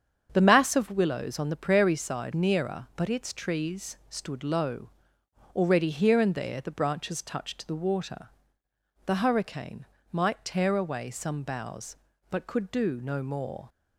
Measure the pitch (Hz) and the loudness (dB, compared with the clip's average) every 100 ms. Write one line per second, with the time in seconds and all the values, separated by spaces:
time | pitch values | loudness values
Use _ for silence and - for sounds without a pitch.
0 | _ _ _ 185 190 240 269 277 208 196 | _ _ _ 6 8 8 6 0 0 0
1 | 175 123 139 - 147 160 - 196 196 156 | 0 0 -4 -4 -4 -4 4 6 6 2
2 | - 127 120 160 185 190 135 - 127 - | -4 -6 -4 0 2 0 -2 -8 -12 -6
3 | 180 247 - - - 165 160 190 - - | -4 -4 -6 -8 -4 -2 -4 -6 -12 -16
4 | _ - - 131 143 165 147 117 - _ | _ -12 -8 -6 -2 -2 -2 -6 -12 _
5 | _ _ _ _ - - 175 180 160 143 | _ _ _ _ -8 0 4 6 4 4
6 | 214 233 214 151 120 123 - - 143 151 | 4 6 4 2 -4 -6 -8 -2 -2 -2
7 | - 170 - 147 - - - 160 180 190 | -6 -8 -6 -8 -8 -12 -8 -4 -2 -2
8 | - - - _ _ _ _ _ _ _ | -4 -12 -14 _ _ _ _ _ _ _
9 | - 190 247 233 190 151 - - - _ | -2 2 2 2 -2 -8 -12 -14 -16 _
10 | _ 170 185 - - 185 190 202 175 127 | _ 0 0 -2 -6 0 2 0 -2 -6
11 | 120 - 165 147 139 127 113 - - - | -8 -8 -6 -4 -6 -6 -8 -10 -14 -18
12 | _ _ _ 185 - 240 190 247 214 123 | _ _ _ -6 -2 -4 -2 -2 -2 -2
13 | 127 139 135 143 131 - 127 _ _ | -4 -4 -4 -6 -6 -8 -14 _ _